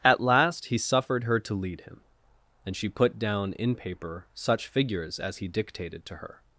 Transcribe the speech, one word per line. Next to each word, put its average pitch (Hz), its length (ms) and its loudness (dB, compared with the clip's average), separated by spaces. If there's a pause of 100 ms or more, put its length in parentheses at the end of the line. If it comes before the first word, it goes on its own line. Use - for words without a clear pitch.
At 131 160 8
last 135 460 4
he 120 120 -2
suffered 127 480 0
her 117 140 2
to 110 140 -4
lead 92 280 -4
him, - 220 -20 (640)
and 95 100 -6
she 107 140 -4
put 120 300 2
down 101 340 -2
in 120 220 0
paper 87 580 -10
such - 340 0
figures 95 520 -2
as 92 180 -4
he 95 100 -6
dictated 85 580 -4
to 82 120 -12
her. - 240 -14 (160)